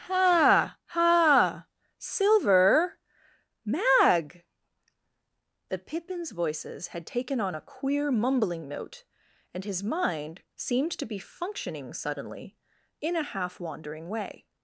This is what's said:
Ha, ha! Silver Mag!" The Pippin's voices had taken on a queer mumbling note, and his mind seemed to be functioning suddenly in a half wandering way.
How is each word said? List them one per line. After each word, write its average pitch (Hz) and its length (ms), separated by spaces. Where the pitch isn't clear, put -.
Ha, 339 800
ha! 320 800
Silver 311 1000
Mag!" 262 800
The 190 80
Pippin's 339 540
voices 156 560
had 170 180
taken 254 340
on 185 160
a 156 80
queer 285 480
mumbling 214 580
note, - 360
and 190 100
his 196 200
mind 180 580
seemed 269 360
to - 140
be 214 120
functioning 165 760
suddenly 135 640
in 349 140
a 320 60
half 185 380
wandering 156 480
way. 208 380